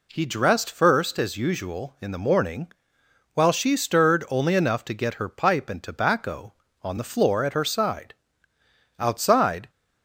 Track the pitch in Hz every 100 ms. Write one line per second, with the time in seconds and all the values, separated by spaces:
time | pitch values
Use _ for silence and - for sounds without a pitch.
0 | _ - 151 110 139 220 - - 170 143
1 | - - 110 - 135 175 92 87 135 _
2 | 101 92 110 185 92 87 175 _ _ _
3 | _ _ _ - 160 160 262 285 - 165
4 | 160 165 - 131 147 190 147 113 - 110
5 | 117 - 101 - 180 170 - 90 - 85
6 | 123 220 - 71 107 _ _ _ 92 98
7 | 113 233 165 101 139 156 151 - 208 92
8 | - - _ _ _ _ _ _ _ -
9 | 120 120 - 240 147 90 123 _ _ _